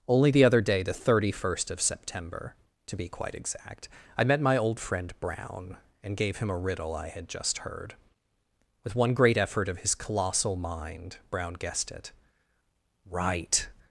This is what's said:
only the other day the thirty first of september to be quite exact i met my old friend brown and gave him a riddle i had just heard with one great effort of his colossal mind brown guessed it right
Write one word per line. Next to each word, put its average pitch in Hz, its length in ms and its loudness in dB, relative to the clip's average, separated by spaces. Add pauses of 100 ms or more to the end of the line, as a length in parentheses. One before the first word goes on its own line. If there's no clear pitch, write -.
only 135 240 6
the 135 120 10
other 120 180 8
day 101 220 2
the 92 100 -2
thirty 107 420 2
first - 360 -4
of 92 100 -6
september - 720 -6 (320)
to - 80 -8
be 90 120 -6
quite - 280 -8
exact - 520 -10 (300)
i - 60 2
met 139 180 4
my 131 160 4
old 113 220 0
friend 90 400 -4
brown 92 580 -8 (260)
and 101 140 -6
gave 101 200 -2
him 110 120 -2
a 90 80 -2
riddle 85 380 -4
i 78 140 -8
had 82 200 -12
just - 300 -4
heard - 340 -12 (920)
with 107 120 -8
one 120 180 4
great 120 240 6
effort 98 320 0
of 92 100 -6
his - 140 0
colossal 98 640 -2
mind 85 600 -8 (120)
brown 87 240 -6
guessed - 380 -6
it - 200 -14 (960)
right 90 640 0 (220)